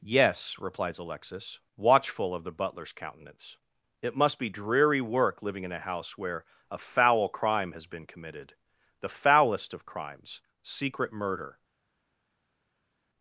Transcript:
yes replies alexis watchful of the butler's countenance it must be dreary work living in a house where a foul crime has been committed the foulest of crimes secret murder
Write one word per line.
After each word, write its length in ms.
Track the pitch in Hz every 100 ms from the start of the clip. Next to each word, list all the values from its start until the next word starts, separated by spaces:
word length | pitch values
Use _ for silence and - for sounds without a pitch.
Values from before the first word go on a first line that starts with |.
yes 540 | 101 123 117 92 - -
replies 400 | 95 - 90 87
alexis 640 | 85 76 - 92 - - _ -
watchful 560 | 107 131 - - 95
of 100 | 90
the 80 | 85
butler's 400 | 82 95 - 78
countenance 640 | - 78 80 76 76 - - _ _ _ _
it 140 | 123
must 240 | 131 147 -
be 100 | 120
dreary 540 | 98 104 127 151 139
work 420 | 117 123 113 -
living 220 | 104 98
in 80 | 92
a 80 | 85
house 360 | 92 87 - -
where 280 | 92 85 _ _ _
a 80 | 92
foul 500 | - - 123 117 98
crime 420 | - 110 107 92
has 160 | 82 80
been 180 | 82 78
committed 480 | 90 80 76 69 _ _ _ _ _
the 100 | 101
foulest 640 | - 143 147 131 98 -
of 140 | 87 -
crimes 560 | 90 73 71 - - _ _
secret 540 | - - 139 - 123
murder 440 | 107 101 90 69 - _ _ _ _ _ _ _ _ _ _ _ _ _ _ _ _